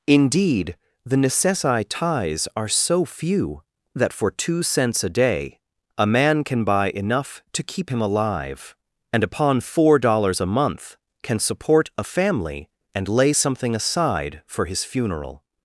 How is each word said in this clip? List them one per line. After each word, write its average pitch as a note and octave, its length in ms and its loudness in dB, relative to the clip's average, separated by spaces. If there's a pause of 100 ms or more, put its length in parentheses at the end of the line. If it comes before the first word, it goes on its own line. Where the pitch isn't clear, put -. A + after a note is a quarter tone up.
Indeed, C#3+ 680 4 (280)
the B2 100 0
necessi C3+ 720 0
ties G#2+ 680 -2
are A2 120 -4
so E3+ 380 0
few G2 560 -4 (340)
that A#2+ 180 0
for G2+ 180 0
two E3+ 320 -4
cents B2 400 0
a G2+ 60 -2
day F2 500 0 (380)
a G#2 80 2
man C#3+ 380 2
can A#2+ 200 -2
buy G2 280 2
enough A2+ 520 -4 (100)
to D3+ 100 -4
keep - 280 -8
him A#2+ 120 -2
alive, G2 760 -4 (380)
and A2+ 100 2
upon C3+ 380 2
four D#3 380 4
dollars A2 400 2
a F#2 80 0
month A2+ 500 -2 (260)
can A2 160 -2
support D#3 580 2
a G#2 60 -4
family G#2 680 -2 (240)
and G2 160 -4
lay C3 240 4
something B2+ 440 0
aside F2+ 680 -2
for - 200 -4
his F2 180 -6
funeral. D#2+ 600 -6 (200)